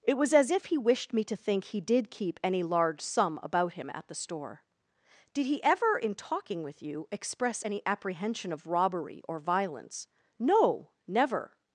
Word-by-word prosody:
It 455 - +4
was 295 +3 +2
as 290 0 +8
if 375 +1 +2
he 335 - +1
wished 245 -2 +2
me 220 -1 +3
to 220 - -4
think 200 -1 -1
he 210 - -5
did 235 0 +2
keep 180 -6 -5
any 185 -1 +1
large 165 -2 +2
sum 175 -10 +1
about 175 +3 +1
him - - -10
at - - -11
the - - -13
store." - - -8 0.7
"Did 285 -1 0
he 290 +1 -1
ever, 435 +4 +5
in 215 -3 -2
talking 205 - -5
with 145 0 -12
you, 150 +1 -8
express 225 +3 -3
any 205 -2 -4
apprehension 200 0 -3
of 155 +1 -9
robbery 175 -1 0
or 165 -1 -5
violence?" 180 +5 -2 0.3
"No, 440 - +4 0.2
never." - - +1
205 Hz, 185 wpm, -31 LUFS, 175-250 Hz, 0.7 s, as